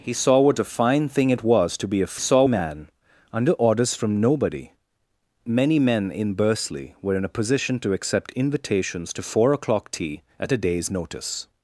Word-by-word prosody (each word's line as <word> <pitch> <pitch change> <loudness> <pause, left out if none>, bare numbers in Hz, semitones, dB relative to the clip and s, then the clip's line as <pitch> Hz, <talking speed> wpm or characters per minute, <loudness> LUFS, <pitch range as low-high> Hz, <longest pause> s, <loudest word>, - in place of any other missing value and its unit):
He 120 - -5
saw 130 +2 +5
what 140 0 +5
a 110 - +1
fine 130 +8 +1
thing 135 -1 +1
it 125 -2 +1
was 110 -7 +3
to 105 - -5
be 100 -1 0
a 90 - -3
saw 130 -1 +5
man, 80 - -3 0.4
under 115 +2 +1
orders 115 +1 +2
from 105 -3 -1
nobody; 135 +7 0 0.8
many 135 +6 +3
men 110 -8 +1
in 105 -2 -3
Bursley 105 - -2
were 95 0 -1
in 95 - -3
a 95 - -7
position 125 +2 -1
to 100 -4 -1
accept 95 - -2
invitations 105 - -3
to - - -8
four 120 +6 +3
o'clock 110 -7 -2
tea 75 -4 -7 0.2
at - - -5
a - - +2
day's 85 -2 -2
notice. 90 -4 -6
110 Hz, 185 wpm, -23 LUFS, 95-130 Hz, 0.8 s, saw